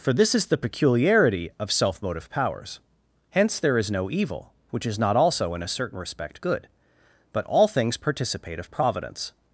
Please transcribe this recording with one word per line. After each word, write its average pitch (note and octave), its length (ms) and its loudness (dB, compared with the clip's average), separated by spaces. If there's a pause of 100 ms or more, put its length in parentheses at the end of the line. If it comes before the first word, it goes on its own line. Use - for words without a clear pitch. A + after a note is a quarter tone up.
For C3 120 2
this G#3 200 4
is A#3 140 0
the D3+ 100 2
peculiarity B2 1000 2
of G#2 120 -4
self G2 300 0
motive E2+ 260 -6
powers. G2+ 520 -4 (500)
Hence G#3 300 2
there C3+ 180 2
is G#2 140 0
no F#2+ 180 0
evil, C#3 420 -4 (200)
which B2 160 -4
is G#2 100 -4
not G#2 180 2
also A#2+ 380 2
in F2 80 -6
a F2 60 -6
certain A2+ 320 -6
respect - 420 -10
good; - 300 -4 (640)
but G#2+ 140 -2
all G3 200 4
things A#2+ 300 0
participate A2 600 -4
of - 120 -12
providence. G2 600 -4 (200)